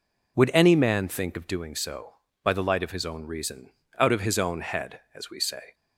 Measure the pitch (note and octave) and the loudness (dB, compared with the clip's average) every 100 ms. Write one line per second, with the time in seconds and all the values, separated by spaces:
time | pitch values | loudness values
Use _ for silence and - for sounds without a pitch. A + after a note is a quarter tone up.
0 | _ _ _ - B2+ D#3 F3 E3 B2 G#2 | _ _ _ 2 4 8 8 8 4 2
1 | F#2 - F2+ E2+ E2 F#2 D#2+ D2 - C#2 | -2 -4 -6 -6 -6 -6 -6 -8 -8 -10
2 | - _ _ _ G2+ F#2+ F#2+ F#2 E2+ F#2 | -14 _ _ _ -2 0 0 0 -2 -6
3 | E2 D#2+ D#2 E2 D2 C2 B1+ _ _ - | -8 -8 -10 -8 -8 -10 -18 _ _ 0
4 | B2+ A#2 G2+ G2+ F2+ E2+ D#2+ E2 C2 - | 2 2 0 0 -2 -4 -6 -6 -8 -16
5 | _ - - - - B1+ - _ _ | _ -18 -16 -8 -8 -8 -18 _ _